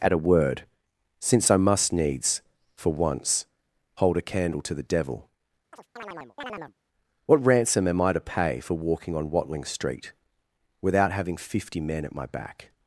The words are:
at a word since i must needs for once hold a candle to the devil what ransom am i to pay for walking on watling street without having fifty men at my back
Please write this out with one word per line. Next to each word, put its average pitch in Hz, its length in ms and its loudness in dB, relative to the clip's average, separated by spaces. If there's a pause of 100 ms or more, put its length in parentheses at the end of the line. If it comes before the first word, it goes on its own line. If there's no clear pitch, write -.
at 95 80 4
a 90 60 4
word 80 460 2 (560)
since - 320 4
i 98 60 8
must 98 360 2
needs 73 480 0 (360)
for 82 160 0
once 76 520 -2 (500)
hold 90 200 2
a 87 60 0
candle 85 400 -4
to - 120 -8
the 69 100 -8
devil 69 440 -2 (2000)
what 151 180 4
ransom 117 420 4
am 90 140 2
i 92 100 4
to 82 80 0
pay 80 400 -2
for - 160 -4
walking 82 400 -4
on 78 160 -4
watling 78 320 -2
street - 480 -6 (680)
without 95 320 2
having 87 240 -4
fifty - 420 -6
men 78 240 -2
at - 120 -10
my 67 120 -6
back - 460 -12 (140)